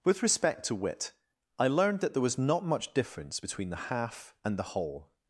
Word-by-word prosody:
With 190 +3 +4
respect 180 -8 +4
to 120 - +1
wit, 100 -1 -3 0.5
I - - +6
learned 190 +8 +4
that - - -1
there 135 - +2
was 125 0 +2
not 150 +7 +3
much 155 -3 -1
difference 70 -2 -2
between 95 -3 -5
the 85 - -6
half 115 -2 -5
and 105 -1 -1
the 95 - -4
whole. 70 - -5
130 Hz, 205 wpm, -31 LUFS, -, 0.5 s, I